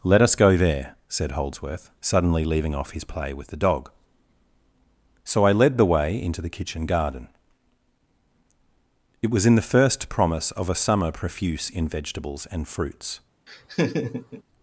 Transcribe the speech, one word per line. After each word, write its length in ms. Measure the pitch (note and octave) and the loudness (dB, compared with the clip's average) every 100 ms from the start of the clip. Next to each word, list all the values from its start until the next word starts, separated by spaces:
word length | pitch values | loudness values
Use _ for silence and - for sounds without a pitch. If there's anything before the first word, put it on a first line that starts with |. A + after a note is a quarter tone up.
"Let 200 | F#2 G2+ | 4 6
us 100 | A#2+ | 6
go 240 | - G2+ F2+ | 6 6 6
there," 380 | F2 C#2 C2 - _ | 2 0 -6 -18 _
said 260 | - D2 | -6 -4
Holdsworth, 580 | C#2 C#2 - C#2 D2+ _ _ | -4 -6 -8 -10 -12 _ _
suddenly 420 | - F#2+ F2 E2 | 0 2 4 2
leaving 300 | D#2+ D#2 D#2 | 2 0 0
off 180 | C#2+ - | -4 -8
his 120 | D2+ | -10
play 320 | - F2+ C#2 | -10 -8 -8
with 140 | C#2 C#2+ | -10 -12
the 100 | D2+ | 0
dog. 340 | F#2+ D2 B1+ _ _ _ _ _ _ _ _ _ _ _ _ _ | 0 0 -4 _ _ _ _ _ _ _ _ _ _ _ _ _
So 200 | - G#2+ | -4 2
I 80 | G2+ | 4
led 240 | G#2 C#3 B2+ | 6 4 4
the 80 | |
way 380 | G2 D#2+ D2+ G#2+ | 4 4 2 -2
into 180 | F2 E2 | -4 -6
the 80 | E2 | -8
kitchen 380 | - F2 E2 D#2+ | -8 -10 -6 -2
garden. 420 | E2+ D2+ C2 B1 _ _ _ _ _ _ _ _ _ _ _ _ _ _ _ _ _ _ _ | 0 -2 -6 -18 _ _ _ _ _ _ _ _ _ _ _ _ _ _ _ _ _ _ _
It 100 | A2+ | -2
was 140 | A2+ | 2
in 120 | A2 A2+ | 4 4
the 140 | - | 4
first 380 | B2+ C3+ - - | 4 4 0 -6
promise 440 | - F2 D#2+ - | 0 0 0 -6
of 160 | - F#2 | -6 -4
a 60 | |
summer 360 | F2+ - G#2 E2 | -2 0 2 0
profuse 580 | D#2+ F2 - F#2 D#2 - | -4 -8 -4 -4 -4 -6
in 200 | - D#2 | -4 -4
vegetables 580 | D#2+ D2+ - D2 C#2+ - | -4 -8 -10 -10 -10 -10
and 220 | F2 D#2 | -8 -8
fruits. 520 | - D#2 - - - _ _ _ - _ - D#3 D#3+ C3 C3 - A#2 _ _ | -6 -6 -8 -14 -16 _ _ _ -20 _ -2 -2 -2 -6 -10 -12 -20 _ _